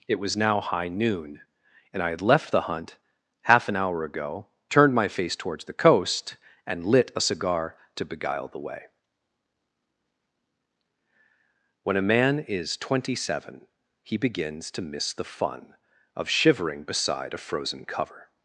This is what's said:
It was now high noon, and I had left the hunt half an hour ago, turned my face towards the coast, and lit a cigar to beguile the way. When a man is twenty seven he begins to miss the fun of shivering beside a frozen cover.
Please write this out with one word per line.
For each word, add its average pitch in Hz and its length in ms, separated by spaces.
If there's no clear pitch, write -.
It 101 120
was 98 180
now 107 240
high 90 260
noon, 87 540
and 98 100
I 85 60
had 85 120
left 127 320
the 90 120
hunt 85 340
half 120 260
an 104 80
hour 90 280
ago, 76 420
turned 143 260
my 104 140
face 87 260
towards 80 300
the 90 80
coast, - 640
and 85 200
lit 120 300
a 110 40
cigar 85 540
to - 100
beguile 71 440
the - 100
way. 69 240
When 98 140
a 95 60
man 127 380
is 92 360
twenty - 380
seven - 480
he - 140
begins 85 540
to - 120
miss 73 300
the 90 120
fun - 500
of 85 160
shivering 82 540
beside 67 500
a 82 40
frozen 69 460
cover. - 440